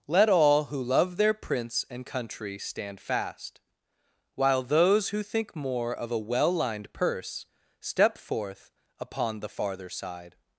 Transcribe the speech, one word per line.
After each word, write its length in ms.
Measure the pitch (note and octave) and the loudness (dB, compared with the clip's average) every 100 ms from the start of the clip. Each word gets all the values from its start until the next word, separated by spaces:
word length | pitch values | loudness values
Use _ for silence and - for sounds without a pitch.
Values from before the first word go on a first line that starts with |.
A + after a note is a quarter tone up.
| - | 2
Let 220 | E3+ G#3+ | 4 6
all 360 | F#3 D3 D3 | 6 6 6
who 180 | D3 C#3+ | 2 -4
love 340 | B2 C3 F#3 F3+ | 2 2 2 2
their 160 | G#3+ | 0
prince 520 | G#3+ - C3 A#2 - - | 0 -2 -2 -2 -6 -6
and 160 | B2 | -10
country 520 | B2 C3 A#2 - G#2 G2 | -6 -6 -6 -8 -8 -8
stand 420 | - - G2+ G2 | -8 -8 -8 -10
fast, 600 | - B2 G2 - - _ _ _ _ _ _ _ _ | -4 -2 -2 -8 -18 _ _ _ _ _ _ _ _
while 300 | - C3+ C3 | 0 2 2
those 460 | B2 D3+ F3+ G#3 G3+ | 2 4 6 4 2
who 120 | G#3 | -4
think 340 | G#3 A3 A3 | -2 -4 -4
more 380 | D#3 C#3 B2 A#2+ | -6 -2 -2 -2
of 180 | B2 A#2 | -4 -2
a 80 | A#2 | -2
well 320 | G#2+ A#2+ D#3 | 0 2 2
lined 400 | F3+ B2+ G#2+ G#2 | 2 -2 -4 -10
purse 540 | - F3+ G2 - - - _ _ _ | -2 -2 -2 -8 -14 -14 _ _ _
step 380 | - - A3 - | -6 4 4 2
forth 540 | - A#2+ G2+ G2 - _ _ _ | -6 -4 -4 -10 -20 _ _ _
upon 420 | B2 - A#2 G#2+ | -10 -4 -4 -2
the 80 | G2+ | -8
farther 420 | - G2+ F#2+ F#2 | -4 -4 -4 -8
side." 460 | - F#2 F2 F2 _ _ | -8 -8 -10 -14 _ _